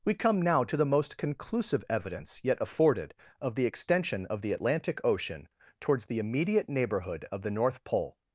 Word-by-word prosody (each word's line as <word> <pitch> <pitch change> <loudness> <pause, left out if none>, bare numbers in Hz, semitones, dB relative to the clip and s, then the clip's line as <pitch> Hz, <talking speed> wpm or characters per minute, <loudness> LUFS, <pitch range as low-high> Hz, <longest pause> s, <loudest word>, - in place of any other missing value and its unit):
We 215 - +2
come 215 -2 +3
now 170 -2 +5
to 160 - -3
the 155 0 +4
most 145 +1 +2
conclusive 205 +9 -2
evidence - - -5
yet - - +2
afforded - - +2 0.3
of 130 -4 -3
the 125 +1 +2
extension 160 - 0
of 110 -1 -4
the 105 - -1
Atlantic - - -1
Ocean - - 0 0.3
towards 135 -7 +1
the 115 -2 -3
immediate 150 - +1
neighbourhood 130 -4 -2
of 100 - -5
the 105 - -4
North 120 +5 0
Pole. - - -2
140 Hz, 180 wpm, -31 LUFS, 115-175 Hz, 0.3 s, now